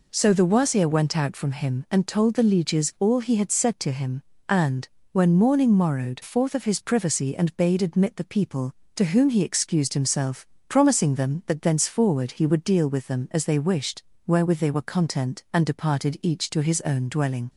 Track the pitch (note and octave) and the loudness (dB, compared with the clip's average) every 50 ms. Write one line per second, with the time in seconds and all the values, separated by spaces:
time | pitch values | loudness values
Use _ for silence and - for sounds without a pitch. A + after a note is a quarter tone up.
0 | _ _ - - - G#3+ G3 F#3 F#3 E3+ G3+ A#3 C#4 C4+ - G#3+ F3 D3+ D3+ D#3 | _ _ -4 0 2 2 4 4 4 4 4 2 2 2 2 0 2 2 2 2
1 | D#3 D3 - E3 D3 C3 - - - C#3+ C3 C#3 C#3+ C3+ B2+ B2+ C#3+ _ - F#3+ | 0 0 0 -2 -2 -2 -4 -4 -6 -6 -4 -4 -4 -4 -4 -4 -4 _ 0 0
2 | F#3 - - G#3+ G#3+ A#3 A3+ - A#3 G#3+ G3 F#3 D#3 - - D#3 D3+ - - _ | 0 0 -2 0 0 2 2 2 2 4 2 2 0 0 0 -2 -2 -2 -4 _
3 | G3 G#3 A#3+ B3+ A#3 B3 A#3+ G#3 G#3 - - - - A#3+ G#3+ _ - D3+ C3 C3+ | 0 2 2 0 0 0 0 0 0 0 -2 0 0 0 -2 _ -4 -4 -4 -2
4 | C#3 B2+ B2+ C3+ _ - - - _ - G3+ F#3 D#3+ C#3 C3 B2+ B2+ _ _ _ | -4 -4 -4 -6 _ -14 -20 -18 _ 0 2 2 2 2 0 -4 -6 _ _ _
5 | _ _ _ F#3+ F3+ F3 E3+ F3+ G#3+ B3+ C#4+ C#4 C4+ A#3+ G#3 F#3+ F3+ D#3+ C#3+ C3 | _ _ _ 2 4 4 6 6 4 4 4 2 4 4 4 4 4 2 0 -2
6 | B2+ B2+ B2+ - - - - A#3+ C4 C4+ - C4 - A3 G3 - _ - A#3+ A#3 | -4 -6 -8 -10 -14 -6 -2 -2 -2 -2 -4 -4 -2 -2 -4 -4 _ -2 -2 0
7 | F3+ D#3+ - - C#3+ C3+ C3+ - F3 D#3+ _ - F3 F3 F3+ F#3 G3 E3 - F#3+ | 0 -2 -2 -2 -4 -4 -2 -2 -2 -2 _ 0 0 2 2 0 0 0 2 0
8 | F#3+ - _ - F3 _ - G#3+ F3+ _ - C3+ B2+ B2+ - - - _ _ - | 0 0 _ -8 -12 _ -2 -2 -2 _ -4 -6 -6 -6 -8 -12 -20 _ _ -2
9 | G#3 D#3 E3+ A#3+ C4+ C#4+ B3 G#3 E3 - - - - - F3+ D#3 C#3 - - D3 | -2 2 2 2 2 4 2 0 0 0 -2 -6 -4 0 0 0 0 0 -2 -2
10 | C3+ - - D3 C3+ C3 B2+ - - _ - - _ _ - C4+ C#4+ C#4+ A#3+ - | -2 -2 -2 -2 -2 -4 -6 -8 -14 _ -20 -20 _ _ 2 4 4 4 4 2
11 | - D3 C3+ C3 C3+ C3 C#3 E3+ - - E3 D3+ - E3+ D#3+ D3+ - - - - | 0 0 0 0 -2 -2 -4 -6 -4 -6 -6 -2 0 0 0 0 -2 -2 0 0
12 | A#3 G#3 D#3 C3 B2+ B2 - - D#3+ D3+ E3+ D#3 - - G3 F3+ D#3 C#3 C#3 C3+ | 2 2 2 0 -2 -6 -2 -2 0 2 2 0 2 0 2 2 2 0 -2 -4
13 | - - C3+ B2+ B2+ - - E3 D3 - D#3 D3 C#3 F#3 G3 D3 B2 - - - | -4 -4 -6 -6 -4 -4 -4 -2 0 0 0 0 0 0 -2 -2 -4 -6 -10 -12
14 | _ - - _ _ - E3+ E3+ E3+ E3 F3 D3+ D#3+ D3+ C#3+ D3+ - - - F3+ | _ -20 -20 _ _ 0 2 2 4 2 0 0 0 -2 -2 -2 -6 -2 -2 -2
15 | E3+ D3 - C#3+ C3 B2+ C3+ - _ _ - E3+ D#3+ D#3 C#3+ - - D#3 D3 C#3 | -2 0 0 -2 -4 -4 -6 -10 _ _ 0 0 0 0 -2 -2 -2 -2 -2 0
16 | - D3 D3 - - F3 D3+ - - - - D#3+ C#3+ D#3+ E3 D#3+ - D#3 C#3 C3 | -2 -4 -4 -2 -4 -4 -2 -2 -6 -4 -4 -2 0 0 -2 -2 -2 -2 -2 -2
17 | B2+ B2 - D3+ C#3+ C3+ C3 B2 A#2+ B2 _ | -4 -4 -2 -2 -2 -2 -4 -6 -8 -8 _